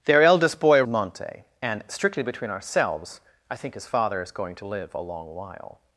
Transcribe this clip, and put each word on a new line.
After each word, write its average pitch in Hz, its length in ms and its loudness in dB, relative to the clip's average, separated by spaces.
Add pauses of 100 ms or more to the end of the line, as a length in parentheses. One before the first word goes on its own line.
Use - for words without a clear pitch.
Their 147 180 6
eldest 165 360 4
boy 147 260 6
Monte; 101 600 -4 (180)
and, 110 240 -4
strictly 196 340 -2
between 117 300 -6
ourselves, 92 680 -2 (300)
I 127 60 -8
think 123 180 -12
his - 140 -14
father 104 340 0
is 87 100 -10
going 90 260 -6
to 101 100 -14
live 98 260 -8
a - 80 -6
long 82 320 -10
while. 92 480 -14 (160)